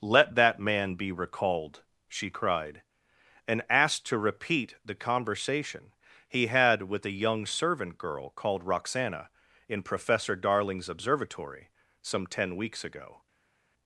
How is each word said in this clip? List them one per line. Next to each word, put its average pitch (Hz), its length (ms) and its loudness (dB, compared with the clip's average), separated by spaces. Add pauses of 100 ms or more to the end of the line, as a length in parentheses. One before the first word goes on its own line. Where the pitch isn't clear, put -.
"Let 120 300 6
that 117 260 6
man 101 360 0
be 95 160 -4
recalled," 87 720 -4 (240)
she - 240 -8
cried, 80 500 -2 (680)
"and 113 220 0
asked 143 380 4
to 123 100 0
repeat 107 560 -2 (100)
the 110 120 -10
conversation 120 960 -4 (340)
he 123 200 2
had 117 360 6
with 98 220 -4
a 101 60 -2
young 107 340 0
servant 127 540 -2
girl 71 320 -6
called 98 320 -2
Roxana, 90 640 -2 (380)
in 104 160 -4
Professor 104 520 0
Darling's 98 540 0
observatory 87 800 -4 (320)
some 95 240 -4
ten 92 300 -4
weeks 110 280 -6
ago." 73 380 -14 (640)